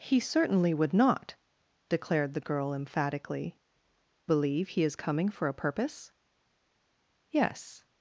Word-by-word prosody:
"He 260 Hz, -1 st, +4 dB
certainly 230 Hz, -, +3 dB
would 155 Hz, -2 st, +1 dB
not," 245 Hz, +6 st, +4 dB, 0.5 s
declared 155 Hz, -4 st, 0 dB
the 155 Hz, -, -2 dB
girl 140 Hz, -1 st, -3 dB
emphatically. 140 Hz, -, -4 dB, 0.7 s
"Believe 150 Hz, +3 st, +1 dB
he 180 Hz, -2 st, 0 dB
is 150 Hz, -2 st, +1 dB
coming 160 Hz, +6 st, -1 dB
for 180 Hz, -6 st, -3 dB
a 140 Hz, -, -1 dB
purpose?" 225 Hz, -, -4 dB, 1.2 s
"Yes." 305 Hz, -2 st, -1 dB
155 Hz, 120 wpm, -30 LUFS, 145-195 Hz, 1.2 s, He